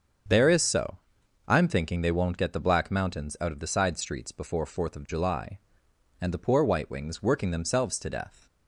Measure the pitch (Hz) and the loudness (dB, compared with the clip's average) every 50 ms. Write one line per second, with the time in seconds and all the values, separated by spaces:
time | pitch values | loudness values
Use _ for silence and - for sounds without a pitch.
0 | _ _ _ _ _ - - 110 127 156 180 160 - - - 82 - - - - | _ _ _ _ _ 2 4 6 6 6 6 4 2 0 0 0 -2 -2 -10 -12
1 | _ _ _ _ _ _ _ _ _ - 113 151 180 165 - 95 80 - 87 87 | _ _ _ _ _ _ _ _ _ 2 4 4 4 4 2 0 0 0 -2 0
2 | 82 85 82 87 90 90 90 - 92 82 - 85 76 90 87 85 - - 98 95 | 2 2 2 2 0 0 0 0 -2 -2 -2 0 2 4 4 4 2 0 0 0
3 | 95 90 87 82 73 73 - - 87 85 76 71 82 - - 104 95 92 78 - | 0 0 -4 -6 -8 -8 -6 -4 -4 -6 -4 -6 -8 -4 0 0 0 0 0 -4
4 | - - 76 64 57 - - - 78 - - 82 76 - - - 85 78 - 73 | -8 -8 -8 -8 -8 -12 -12 -12 -8 -4 -2 -4 -4 -4 -4 -4 -4 -4 -4 -8
5 | 71 - 82 78 87 92 87 65 52 - 98 - _ _ _ _ _ _ _ _ | -10 -6 -4 -2 0 0 -2 -4 -6 -10 -14 -18 _ _ _ _ _ _ _ _
6 | _ _ _ _ 92 90 85 87 - - 123 143 160 113 92 80 - _ - 67 | _ _ _ _ -4 -4 -4 -2 0 2 2 4 4 4 2 0 0 _ -8 -8
7 | 71 78 85 - - 107 139 - - 90 85 82 85 - - 127 127 95 - - | -8 -8 -8 -4 0 0 0 0 0 -2 -2 -2 -2 0 0 0 0 -2 -6 -8
8 | - 78 65 55 50 - _ _ _ _ _ _ _ | -6 -6 -6 -6 -8 -10 _ _ _ _ _ _ _